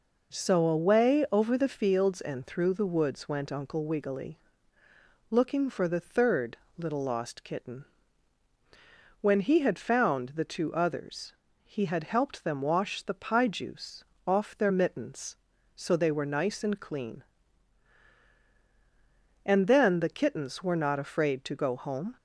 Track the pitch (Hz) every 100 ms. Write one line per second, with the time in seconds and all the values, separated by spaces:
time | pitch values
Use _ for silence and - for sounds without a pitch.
0 | _ _ _ - - 180 165 160 170 220
1 | 240 294 294 202 220 247 269 - 202 190
2 | 196 185 - 135 135 - 180 185 202 170
3 | 147 113 - 143 143 143 139 160 151 156
4 | 139 135 - 156 _ _ _ _ _ -
5 | _ _ _ 226 254 277 269 - 180 170
6 | - - 240 160 117 - _ - 170 147
7 | 135 117 117 - - 156 - 123 - _
8 | _ _ _ _ _ _ _ - - -
9 | - _ 208 202 190 320 277 175 - 247
10 | 214 135 123 151 156 - 156 165 175 -
11 | - - - _ _ _ _ - 190 175
12 | 156 226 277 - 170 143 139 170 202 -
13 | - 185 - 226 254 - - - - -
14 | _ _ - 196 208 - 202 185 175 -
15 | 107 - - - _ _ _ - - 170
16 | 165 151 143 143 190 - 208 208 - 147
17 | 117 - - _ _ _ _ _ _ _
18 | _ _ _ _ _ _ _ _ _ _
19 | _ _ _ _ - 196 190 277 233 175
20 | 165 - 294 - 135 - 185 175 147 143
21 | 135 - 151 135 - 143 139 123 143 131
22 | 196 254